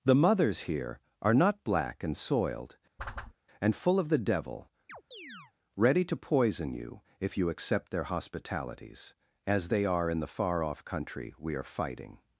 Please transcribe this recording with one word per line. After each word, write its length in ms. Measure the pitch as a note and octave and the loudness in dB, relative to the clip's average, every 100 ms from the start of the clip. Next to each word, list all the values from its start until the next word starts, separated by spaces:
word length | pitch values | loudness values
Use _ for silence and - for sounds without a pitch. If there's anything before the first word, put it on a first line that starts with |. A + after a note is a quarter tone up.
The 120 | C3 | 6
mothers 460 | C3+ E3+ G#3 C3+ F2 | 6 6 4 2 0
here 380 | - D2 B1 A#1+ _ _ | -4 -4 -4 -10 _ _
are 120 | G#2 | 4
not 300 | A#2 F#3 G#3 | 6 4 2
black 400 | - F2+ B1+ - | 0 0 0 -4
and 140 | E2 D2 | -4 -4
soiled, 600 | - C3 E2 A1+ B1+ - _ - - - - _ _ _ | 0 0 0 -4 -10 -16 _ -12 -10 -10 -14 _ _ _
and 160 | G#2 G#2 | 0 2
full 240 | F3+ F#3+ | 2 2
of 100 | D#3 | 2
the 100 | D3+ | 0
devil, 500 | G#2+ F2+ B1+ A1 - _ _ - _ A#4 D#4 G#3+ D3+ _ _ - | 2 0 -2 -12 -14 _ _ -20 _ -18 -16 -16 -18 _ _ 2
ready 280 | A#2 D#3 F3+ | 4 4 2
to 100 | E3+ | -4
poison 580 | - C#3+ A#2 F2+ D2 | 0 2 2 0 -6
you 280 | A#1+ A#1 A1 _ _ | -6 -10 -12 _ _
if 180 | F#2+ - | -4 0
you 120 | E2+ | 0
accept 420 | D#2+ - G#2 - | -2 -2 -2 0
their 140 | F#2 D2+ | -6 -2
hospitalities, 1080 | F2 - E2 - F2 B1+ A#1 A1 G#1+ - _ _ _ - | -4 -4 -10 -6 -6 -6 -10 -16 -16 -18 _ _ _ -2
as 240 | G2+ E2+ | -2 2
they 160 | G#2+ | 0
are 260 | G2 F2 E2+ | 2 2 0
in 100 | E2 | 0
the 80 | D2+ | -4
far 360 | - F#2+ F2 | -4 -2 0
off 180 | D#2+ D#2 | -2 -4
country 500 | - E2+ D2 - A1 - | -6 -6 -6 -8 -12 -8
we 160 | D#2+ | -6
are 100 | C#2 | -6
fighting. 560 | C2+ - D2+ A#1 G#1 G#1 _ | -6 -6 -6 -6 -14 -18 _